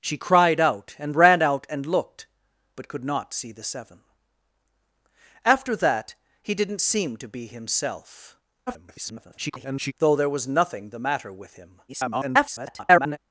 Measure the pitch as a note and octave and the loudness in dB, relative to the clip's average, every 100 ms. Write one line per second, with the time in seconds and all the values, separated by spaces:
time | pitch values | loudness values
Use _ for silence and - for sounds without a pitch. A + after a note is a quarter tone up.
0 | - D3+ - F3+ F3 D#3 D#3+ G2+ - - | -8 -8 4 6 6 4 2 2 -10 -10
1 | D3 D3 F3 F3+ D3+ C#3 - C#3+ C#3 F3 | -4 6 8 8 4 0 -4 -8 -2 -2
2 | - - - _ _ _ _ - B2+ C#3 | -2 -16 -20 _ _ _ _ -16 -10 -8
3 | C3 C#3+ - - A#2+ A2 G#2+ C3 A2+ F2 | -4 -6 -6 -12 -12 -12 -10 -10 -14 -20
4 | _ _ _ _ _ _ _ _ _ _ | _ _ _ _ _ _ _ _ _ _
5 | _ _ _ _ A3 C4 - G#3 D#3+ A2+ | _ _ _ _ 2 2 2 0 0 0
6 | - - _ _ - G3 G3+ G3+ - G#3+ | -6 -20 _ _ -6 -2 -2 -2 -2 -2
7 | E3+ A2+ A#2+ B2 A2+ A#2 A2+ - C#3 F#2 | -2 -6 -12 -12 -12 -12 -6 -4 -4 -8
8 | - - - _ _ _ - D#2+ F2 - | -14 -20 -20 _ _ _ -14 -12 -20 -16
9 | - - - - - - C3 C3+ - - | -14 -14 -18 -10 -10 -10 -8 -6 -6 2
10 | D#3 D3 C#3+ C#3+ B2 C#3+ E3+ G#2+ G#2 A2+ | 2 4 2 -2 0 0 0 -4 -12 -8
11 | C3 C#3+ G#2 F#2+ F#2+ - F2+ F#2 _ - | -4 -4 -6 -16 -18 -20 -20 _ _ -8
12 | B2+ B2 C#3 B2+ C#4+ - C#3 - G2 - | -4 -4 0 0 0 -8 -14 -8 4 6
13 | C#3+ D3 _ | 6 -4 _